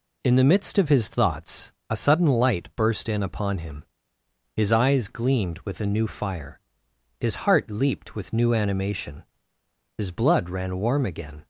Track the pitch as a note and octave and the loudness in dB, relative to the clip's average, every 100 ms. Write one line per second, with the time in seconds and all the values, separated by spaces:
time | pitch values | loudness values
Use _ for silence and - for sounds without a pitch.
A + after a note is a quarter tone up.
0 | _ _ B2 B2+ C3+ G3 - - D#3 C#3 | _ _ 2 4 6 4 2 0 4 4
1 | A2 - G2+ D2+ - - - _ _ A2 | 2 2 0 0 -6 -6 -6 _ _ 0
2 | - D#3+ E3 A#2+ B2 F#2 - - A2 A2 | 2 4 4 4 2 0 -6 -2 0 0
3 | - G#2 G2 - G2+ G2 E2 D2 - _ | -2 -2 -2 -2 -4 -4 -6 -10 -14 _
4 | _ _ _ _ _ - G2+ A2+ C3 C#3 | _ _ _ _ _ -2 2 4 4 2
5 | A2 - B2 C3+ F#2 E2 - - G2+ G#2 | -2 -2 0 0 0 -4 -8 -4 -2 0
6 | A2 - G2+ F2 C2+ - _ _ _ _ | -2 -4 -6 -6 -10 -16 _ _ _ _
7 | _ _ A#2+ - - F3 - G#2 C#3 G#2 | _ _ -4 -2 2 2 2 -2 -2 -2
8 | - G#2+ - A2+ A#2+ A2+ G#2 G2 G2 G2+ | -8 -10 -4 0 2 2 0 0 -2 -4
9 | - D2 - _ _ _ _ _ _ - | -8 -12 -16 _ _ _ _ _ _ -6
10 | G2 E2+ B2+ D#3+ E2+ F2+ F#2 F#2 G#2+ C#3+ | -6 0 2 2 0 -4 -4 -2 0 0
11 | B2+ - D2+ D2 | -2 -4 -10 -12